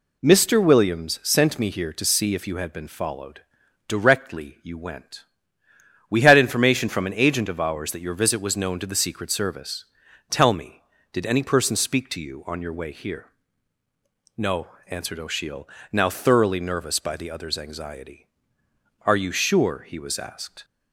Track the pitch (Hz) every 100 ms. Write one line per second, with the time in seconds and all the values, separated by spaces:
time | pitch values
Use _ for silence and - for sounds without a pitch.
0 | _ _ 131 185 - 226 175 131 98 82
1 | 80 - - - 151 - 107 92 82 -
2 | 98 - 104 95 - 90 87 82 78 -
3 | 85 69 69 76 _ _ _ _ - 107
4 | 113 135 - 82 73 - 82 82 85 69
5 | _ - _ _ _ _ _ _ _ _
6 | _ 113 147 143 123 120 127 123 113 -
7 | 95 104 139 131 98 85 80 78 76 85
8 | 87 87 110 110 98 101 95 90 95 -
9 | 90 - 85 - 101 76 67 - - _
10 | _ _ _ - 131 98 - - _ _
11 | _ - 101 127 131 135 - 110 - 131
12 | 127 90 71 69 82 87 85 82 80 -
13 | 107 80 - _ _ _ _ _ _ _
14 | _ _ _ - 101 90 78 - - 87
15 | - 82 80 - 78 69 - - - 104
16 | 95 - - 123 107 92 90 87 78 -
17 | 80 76 85 82 82 78 76 76 76 71
18 | 65 69 _ _ _ _ _ _ _ _
19 | - 104 92 - - 196 107 69 - 82
20 | 71 - - - - - - _ _